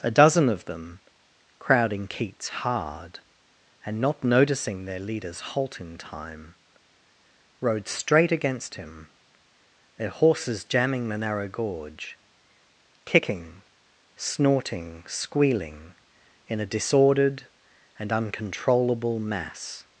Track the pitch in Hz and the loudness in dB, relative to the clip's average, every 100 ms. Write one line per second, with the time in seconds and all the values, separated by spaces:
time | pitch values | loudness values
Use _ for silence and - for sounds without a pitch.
0 | 123 113 151 170 135 98 - 82 82 90 | 4 8 8 8 2 0 -6 -10 -10 -16
1 | _ _ _ _ _ _ - 127 113 101 | _ _ _ _ _ _ 2 4 4 -2
2 | 98 - 104 - - - 123 120 78 76 | -6 -4 -6 -6 -12 -6 -2 -2 -4 -8
3 | 87 - _ _ _ _ _ _ - 110 | -14 -18 _ _ _ _ _ _ -8 -2
4 | 131 151 123 123 139 135 - 95 95 95 | -2 0 2 4 4 2 -6 -8 -8 -8
5 | 101 110 92 85 - 139 135 - 85 82 | -6 -6 -8 -10 -6 -4 -4 -8 -14 -14
6 | - 80 80 78 80 - _ _ _ _ | -12 -12 -12 -14 -18 -20 _ _ _ _
7 | _ _ _ _ _ _ 127 110 101 - | _ _ _ _ _ _ -2 -2 -4 -8
8 | - 151 170 165 139 127 - - 78 80 | 4 4 6 2 0 -4 -10 -14 -14 -16
9 | 80 _ _ _ _ _ _ _ _ - | -20 _ _ _ _ _ _ _ _ -8
10 | 107 - 160 156 - 107 - 127 127 131 | -8 4 4 4 -2 -6 0 2 2 0
11 | 117 107 107 104 101 95 110 85 76 78 | -4 -4 -2 -4 -4 -4 -4 -4 -10 -14
12 | - - _ _ _ _ _ _ _ _ | -16 -16 _ _ _ _ _ _ _ _
13 | - 170 - 95 82 90 _ _ _ _ | 2 2 4 -6 -8 -18 _ _ _ _
14 | _ - - - 139 135 - 98 85 82 | _ -12 -8 2 4 4 0 -10 -10 -14
15 | - - - 147 139 113 78 76 82 - | -12 -10 -4 2 4 4 -2 -12 -20 -20
16 | _ _ _ _ - 110 101 107 - 139 | _ _ _ _ -6 -4 -2 -4 2 6
17 | 139 139 139 135 - _ _ _ _ - | 6 6 2 0 -14 _ _ _ _ -10
18 | 107 113 110 - 107 - - 123 123 117 | -2 -2 -2 -6 -8 -2 2 4 4 0
19 | 117 113 107 101 78 - - - - _ | -2 -2 -2 -4 -6 -12 -14 -16 -20 _